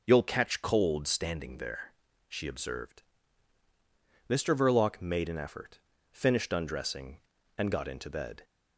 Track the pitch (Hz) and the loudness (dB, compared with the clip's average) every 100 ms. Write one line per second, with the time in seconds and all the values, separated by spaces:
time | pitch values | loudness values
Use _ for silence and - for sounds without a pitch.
0 | - 123 - 127 117 - - 113 90 76 | 8 6 6 -2 -2 -4 2 4 4 0
1 | 73 - 82 82 62 64 60 57 - _ | -2 -4 -2 -4 -8 -8 -8 -10 -12 _
2 | _ _ _ - 73 65 - 62 58 - | _ _ _ -8 -8 -6 -8 -8 -10 -18
3 | _ _ _ _ _ _ _ _ _ _ | _ _ _ _ _ _ _ _ _ _
4 | _ _ _ 131 - 143 131 123 107 - | _ _ _ -2 2 4 6 6 4 0
5 | 90 87 85 82 69 - - - _ _ | -2 0 0 -4 -8 -12 -16 -20 _ _
6 | _ - 131 120 - 90 78 71 - 69 | _ 0 2 2 0 -2 -2 -4 -6 -8
7 | 65 76 _ _ _ - 101 92 69 65 | -12 -16 _ _ _ -4 -2 -2 -4 -10
8 | - 76 62 - - _ _ | -8 -8 -8 -12 -20 _ _